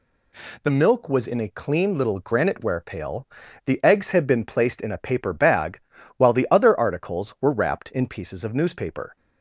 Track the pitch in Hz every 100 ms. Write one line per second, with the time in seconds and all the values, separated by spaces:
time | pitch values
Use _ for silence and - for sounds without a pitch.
0 | _ _ _ - - - 147 139 170 247
1 | - 135 110 120 107 - - 156 196 165
2 | 117 98 - 117 175 - 110 85 - 87
3 | 73 95 - - - - - 131 156 202
4 | - 185 143 123 110 - 120 - 104 95
5 | - 127 98 80 160 104 80 - _ -
6 | - _ 127 120 - 202 226 185 117 87
7 | - 87 107 - 139 117 82 69 - 131
8 | 127 - 90 92 107 120 175 180 87 -
9 | - _ _ _